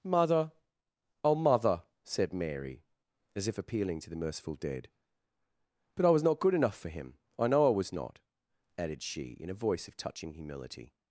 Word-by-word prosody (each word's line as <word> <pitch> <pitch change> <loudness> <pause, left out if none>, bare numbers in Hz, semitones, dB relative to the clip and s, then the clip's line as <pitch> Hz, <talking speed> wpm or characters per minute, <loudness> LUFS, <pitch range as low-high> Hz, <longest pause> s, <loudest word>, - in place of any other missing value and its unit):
"Mother! 170 -4 +3 0.7
oh 150 0 +6
mother!" 120 - +4 0.2
said - - -1
Mary, 70 -8 -6 0.5
as 100 +1 -3
if 115 - -2
appealing 95 -7 -3
to - - -13
the 85 - -10
merciful 80 -1 -6
dead. 65 -2 -7 1.1
"But 185 - +2
I - - +9
was 155 -2 +6
not 160 -2 +4
good 190 0 +4
enough 125 - +3
for 85 - -10
him! 75 -6 -12 0.2
I 115 - +2
know 145 +3 +6
I - - +8
was 95 -4 0
not," - - -8 0.6
added 75 -6 -5
she, - - -7
in 80 - -11
a - - -5
voice 110 +3 -2
of - - -21
touching 80 -1 -8
humility. 70 -5 -12
95 Hz, 180 wpm, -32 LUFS, -, 1.1 s, I